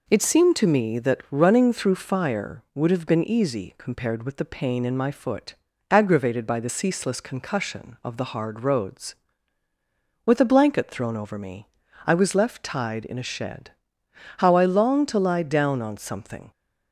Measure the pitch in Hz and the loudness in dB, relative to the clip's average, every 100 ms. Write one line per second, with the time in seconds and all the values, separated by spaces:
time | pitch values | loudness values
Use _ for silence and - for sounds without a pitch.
0 | _ 208 - 311 349 320 196 139 110 117 | _ 0 2 4 4 4 2 2 0 -2
1 | 123 - - 143 170 240 247 226 202 185 | 0 -2 -2 2 4 6 4 2 -2 -2
2 | - 190 160 107 - 135 _ 139 160 185 | -2 -2 -2 -2 -6 -12 _ -2 0 0
3 | 160 165 170 233 180 117 90 _ - 120 | 2 0 2 0 0 -2 -10 _ -10 -6
4 | 120 113 120 - 156 - 135 123 123 131 | -4 -4 -8 -8 -10 -4 -4 -2 -2 -2
5 | 135 - 131 104 - _ _ _ _ 202 | -4 -6 -8 -8 -10 _ _ _ _ 4
6 | 202 160 120 120 113 117 120 - 190 - | 6 4 2 -2 -4 -4 -4 -4 -4 -4
7 | 131 - - 131 - 202 - - - 117 | -6 -6 -8 -10 -4 -4 -4 -10 -16 -12
8 | 120 117 127 120 110 107 131 135 95 - | -10 -6 -6 -6 -8 -4 -2 0 -2 -10
9 | - - _ _ _ _ _ _ _ _ | -16 -18 _ _ _ _ _ _ _ _
10 | _ _ - 240 240 262 294 - - - | _ _ 0 2 6 6 6 2 -4 -6
11 | 117 113 104 104 98 92 - _ _ - | -6 -4 -8 -10 -10 -14 -18 _ _ -8
12 | - 175 196 185 233 - - 139 117 110 | -2 2 2 2 0 -4 -10 -6 -4 -6
13 | - 123 120 - 110 - - _ _ _ | -8 -10 -8 -8 -10 -10 -20 _ _ _
14 | _ _ - - 185 175 185 185 233 277 | _ _ -20 2 4 6 4 2 2 2
15 | 294 214 185 175 156 147 143 131 110 104 | 0 0 0 -2 0 0 0 -2 -4 -8
16 | - 98 - - 110 _ _ _ _ | -10 -10 -10 -16 -16 _ _ _ _